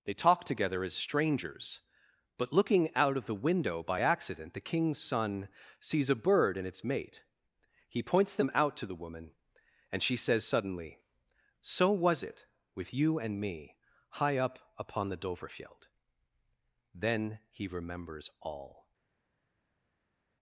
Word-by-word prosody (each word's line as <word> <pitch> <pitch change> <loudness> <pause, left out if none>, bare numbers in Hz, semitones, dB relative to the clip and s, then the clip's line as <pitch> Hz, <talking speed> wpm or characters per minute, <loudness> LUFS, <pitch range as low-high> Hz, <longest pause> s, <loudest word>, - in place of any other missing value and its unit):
They 100 - -3
talk 175 - +5
together 95 -8 -1
as 95 - -1
strangers; 145 -2 0 0.6
but 125 0 -3
looking 195 -4 +4
out 140 -2 +4
of 130 - -6
the 110 - -2
window 145 - 0
by - - -2
accident 80 +2 +1
the 100 - -8
King's 165 +1 0
son 100 -5 -1 0.3
sees 145 -3 +1
a 135 - +2
bird 190 - +5
and 95 -1 -5
its 95 0 -5
mate; - - -5 0.6
he 120 - -3
points 195 +7 +3
them 135 - +2
out 150 -2 +3
to - - -3
the 90 -3 -10
woman, 80 -1 -12 0.6
and - - -3
she 125 - +3
says 115 -1 +5
suddenly: 90 -8 -1 0.6
"So 185 +2 +4
was 175 -6 +3
it - - -12 0.3
with 95 +2 -8
you 155 +4 +2
and 105 -2 -4
me 85 -8 -7 0.3
high 145 -2 +1
up 130 0 -3
upon 100 -2 -4
the 95 - -5
Dovrefjeld." 90 -2 -10 1.1
Then 110 +2 -2
he 100 - -7
remembers 85 -3 -8
all. 70 -2 -12
110 Hz, 145 wpm, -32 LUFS, 95-150 Hz, 1.1 s, talk